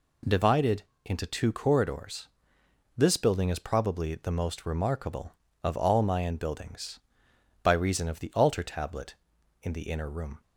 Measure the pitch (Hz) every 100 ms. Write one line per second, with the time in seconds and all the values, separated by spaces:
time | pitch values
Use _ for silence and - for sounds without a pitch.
0 | _ _ - 95 107 139 135 101 _ _
1 | - 95 - - 117 - 135 143 95 69
2 | - - - _ _ _ _ _ _ -
3 | 156 - 117 95 90 85 - 110 107 85
4 | 80 80 - 85 85 - 85 82 104 135
5 | - 65 - _ _ _ 87 - 90 110
6 | 104 90 87 82 80 76 80 - - -
7 | _ _ _ _ _ _ 90 85 92 92
8 | 82 80 85 110 147 - - - 76 69
9 | 69 - _ _ _ _ - 80 82 80
10 | 73 78 76 73 _